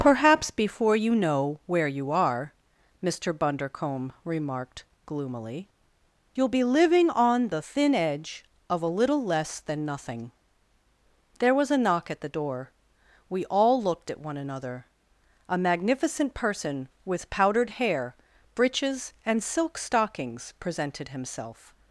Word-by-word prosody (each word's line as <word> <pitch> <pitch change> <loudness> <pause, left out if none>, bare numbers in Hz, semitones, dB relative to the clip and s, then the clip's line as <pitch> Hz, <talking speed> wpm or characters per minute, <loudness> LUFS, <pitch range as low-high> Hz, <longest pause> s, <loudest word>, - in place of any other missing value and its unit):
"Perhaps, 305 +2 +7
before 215 0 +2
you 220 +1 +2
know 150 -8 +1
where 170 -4 +2
you 140 0 -5
are," 150 -5 +1 0.5
Mister 175 0 -1
Bundercombe 140 -3 -3
remarked 140 -6 -5 0.2
gloomily, 135 - -8 0.6
"you'll 260 0 +2
be 255 0 +2
living 335 +6 +6
on 240 -2 +4
the 160 -6 -3
thin 280 - +2
edge 155 -4 -2 0.3
of 175 -1 0
a 170 +1 -2
little 265 +5 +2
less 160 -5 -1
than 150 -1 -5
nothing!" 130 -5 -8 1.1
There 250 +1 +6
was 290 +1 +2
a 275 -3 +4
knock 170 -5 +1
at 155 - -10
the 150 - -7
door. 140 -4 -6 0.6
We 185 -1 -3
all 230 +6 +5
looked 170 -3 -3
at - - -10
one 150 -1 -8
another. 135 -3 -8 0.6
A 180 - 0
magnificent 255 - +1
person 150 - -3
with 180 -2 -5
powdered 215 +4 +2
hair, 125 - 0 0.4
breeches 260 +1 0
and 225 0 +1
silk 330 - -1
stockings 145 - -2
presented 150 -5 -6
himself. 130 -4 -10
175 Hz, 135 wpm, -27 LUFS, -, 1.1 s, Perhaps